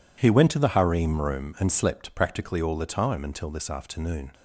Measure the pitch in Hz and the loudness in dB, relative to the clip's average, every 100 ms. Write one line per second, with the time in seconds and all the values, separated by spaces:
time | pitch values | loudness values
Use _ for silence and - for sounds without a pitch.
0 | _ - 120 110 160 156 139 98 90 85 | _ 2 4 6 6 4 2 4 4 2
1 | 80 78 73 67 71 - 95 - 95 - | 2 0 -2 -4 -8 -2 -2 0 -2 -2
2 | - - 90 - - 90 80 80 80 - | -14 -2 -2 -2 -4 -2 -2 -2 -4 -2
3 | 123 87 73 73 80 78 - 69 - - | -2 -2 -6 -8 -8 -8 -8 -10 -10 -6
4 | 82 78 67 - | -4 -6 -8 -14